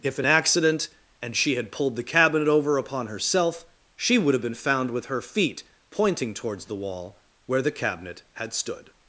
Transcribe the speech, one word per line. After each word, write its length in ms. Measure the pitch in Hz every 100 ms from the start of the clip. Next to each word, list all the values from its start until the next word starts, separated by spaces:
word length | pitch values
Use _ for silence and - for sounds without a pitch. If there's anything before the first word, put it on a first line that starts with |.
If 180 | 139 135
it 60 | 135
accident 600 | 156 - 180 160 156 - _ _ _
and 140 | 120 117
she 200 | 151 123
had 160 | 110
pulled 240 | - 139 117
the 80 |
cabinet 440 | 120 165 160 151 151
over 300 | 151 147 139
upon 300 | 117 135 110
herself, 580 | 104 - 185 170 165 - _ _ -
she 220 | - 247
would 160 | 147
have 80 | 131
been 120 | 117
found 360 | 117 143 135 127
with 160 | 120 -
her 140 | 127
feet 420 | - 214 156 92 - _ _
pointing 440 | - 208 170 120
towards 320 | 101 117 101 -
the 100 | 101
wall 440 | 98 90 90 - _ _ -
where 160 | 131
the 100 | 139
cabinet 500 | - 117 87 90 85 _
had 200 | - 113
stood. 360 | - - - - _